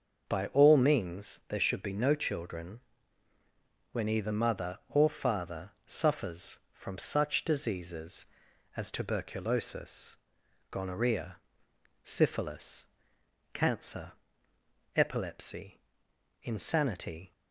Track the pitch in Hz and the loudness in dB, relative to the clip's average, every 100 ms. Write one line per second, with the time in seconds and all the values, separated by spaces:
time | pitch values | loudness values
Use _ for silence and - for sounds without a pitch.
0 | _ _ _ 98 101 139 147 147 131 143 | _ _ _ -2 2 8 10 10 6 4
1 | 90 90 - - _ 104 - 95 101 98 | 0 -6 -10 -14 _ -2 0 0 -2 0
2 | 127 151 - 92 85 82 85 117 _ _ | 2 2 0 -4 -4 -8 -8 -12 _ _
3 | _ _ _ _ _ _ _ _ _ 120 | _ _ _ _ _ _ _ _ _ -2
4 | 107 110 101 104 117 107 90 92 _ 147 | 2 0 0 2 2 0 -4 -6 _ 2
5 | 151 - 127 104 85 82 90 _ - - | 2 2 0 0 -2 -8 -10 _ -12 0
6 | 156 - 92 85 - - _ _ - 92 | 0 0 -8 -8 -12 -12 _ _ -8 -6
7 | - 147 147 - - 143 - 92 85 82 | -2 0 0 0 0 0 0 -4 -6 -8
8 | 80 - - _ _ _ _ - 104 - | -8 -12 -14 _ _ _ _ -6 -4 -4
9 | 101 104 - 98 95 123 - 82 80 - | -2 -2 -2 -6 0 0 -2 -8 -8 -10
10 | - - _ _ _ _ _ 98 95 92 | -10 -14 _ _ _ _ _ -6 -4 0
11 | 123 104 90 - _ _ _ _ _ _ | 2 0 -2 -12 _ _ _ _ _ _
12 | - - 151 - 85 76 - - - _ | -10 2 2 2 -4 -6 -10 -10 -14 _
13 | _ _ _ _ _ - 156 113 - 92 | _ _ _ _ _ 0 2 2 -4 -8
14 | 85 - _ _ _ _ _ _ _ - | -10 -16 _ _ _ _ _ _ _ 2
15 | 151 123 90 - - 90 95 _ _ _ | 2 0 -4 -6 -10 -10 -12 _ _ _
16 | _ _ _ _ - 107 - 160 143 90 | _ _ _ _ -6 -4 0 2 2 -2
17 | - 82 90 _ _ | -6 -8 -14 _ _